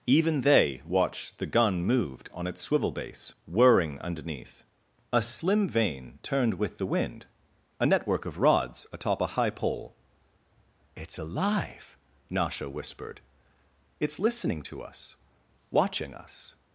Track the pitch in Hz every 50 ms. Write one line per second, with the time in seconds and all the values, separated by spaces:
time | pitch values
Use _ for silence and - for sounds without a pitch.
0 | _ - 131 160 151 165 160 143 120 139 147 117 85 71 65 64 71 80 90 92
1 | 90 - - - - - - - 95 80 - 113 120 104 95 87 87 101 127 127
2 | 95 71 65 64 - - - 85 90 90 90 - - - 147 147 117 85 69 76
3 | 64 57 55 - - - - _ _ - 82 104 123 127 117 98 85 78 71 -
4 | - 87 87 80 71 82 76 65 - - - - _ _ _ _ _ _ _ _
5 | _ _ - 120 113 - - - 160 175 208 214 208 147 101 113 110 90 69 67
6 | 64 60 65 - - - 139 139 127 113 98 87 107 95 - - 98 101 156 180
7 | 113 65 58 55 - _ _ _ _ _ _ _ _ _ _ _ 120 143 185 175
8 | - 107 95 82 - 90 76 85 113 151 135 80 64 64 62 - - - - -
9 | - 113 98 - 92 92 - - 120 110 - - 117 90 67 58 57 58 _ _
10 | _ _ _ _ _ _ _ _ _ _ _ _ _ _ _ _ _ _ _ -
11 | 80 - - - 80 80 87 135 180 202 214 196 - - - - - - - _
12 | _ _ _ _ _ _ 92 95 87 73 - - 76 69 69 73 73 - - -
13 | 65 53 - - _ _ _ _ _ _ _ _ _ _ _ _ _ _ _ _
14 | 151 147 - - 185 240 233 - - 143 90 78 - - - 67 57 - - -
15 | - - - _ _ _ _ _ _ _ _ _ _ _ - 135 180 196 - -
16 | 78 69 60 - - - - - - - - _ _ _